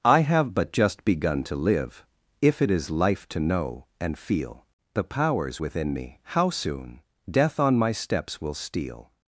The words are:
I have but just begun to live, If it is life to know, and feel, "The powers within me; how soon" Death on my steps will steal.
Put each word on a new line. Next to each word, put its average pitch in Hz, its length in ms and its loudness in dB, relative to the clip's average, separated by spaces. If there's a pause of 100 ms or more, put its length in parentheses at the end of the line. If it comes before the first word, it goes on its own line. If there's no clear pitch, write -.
I 139 180 6
have 147 340 2
but 87 180 0
just - 320 2
begun 78 380 0
to - 120 -6
live, 73 500 -2 (360)
If 147 200 4
it 131 100 2
is 78 180 0
life 90 400 0
to 92 100 -4
know, 78 460 -2 (140)
and 80 180 -4
feel, 64 480 -4 (300)
"The 104 80 0
powers 123 580 -4
within 76 340 -4
me; 64 300 -8
how 180 280 0
soon" 64 500 -8 (280)
Death 135 300 2
on 135 180 4
my 113 140 2
steps - 500 -4
will 76 140 -6
steal. 60 560 -8 (160)